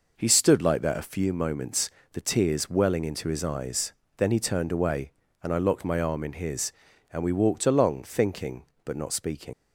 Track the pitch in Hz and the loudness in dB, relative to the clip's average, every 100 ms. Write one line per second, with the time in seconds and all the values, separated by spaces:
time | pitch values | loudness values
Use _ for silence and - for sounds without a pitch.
0 | _ _ 117 - - 123 82 69 73 64 | _ _ 2 4 6 6 6 2 0 -2
1 | - - 95 87 80 73 64 - - _ | -6 -2 -2 0 -2 -2 -4 -4 -6 _
2 | _ - - 120 87 76 - 90 98 85 | _ -8 -2 2 2 0 0 2 2 2
3 | 80 73 80 78 85 71 64 60 - _ | -4 -4 -4 -4 -4 -4 -6 -6 -6 _
4 | _ - 98 117 - 92 82 85 87 71 | _ -2 2 2 0 -2 0 0 0 0
5 | 67 _ _ _ 85 85 95 - 90 85 | -6 _ _ _ -2 0 2 0 -2 0
6 | 82 78 76 73 85 65 - _ _ _ | 0 -2 -6 -6 -6 -4 -8 _ _ _
7 | _ 82 87 90 110 78 131 139 104 67 | _ -4 -2 2 2 2 2 4 2 0
8 | - - 104 - 71 64 - _ - 69 | -6 0 0 0 -10 -10 -16 _ -10 -6
9 | 76 - 85 76 - 64 _ | -6 -6 -6 -8 -12 -18 _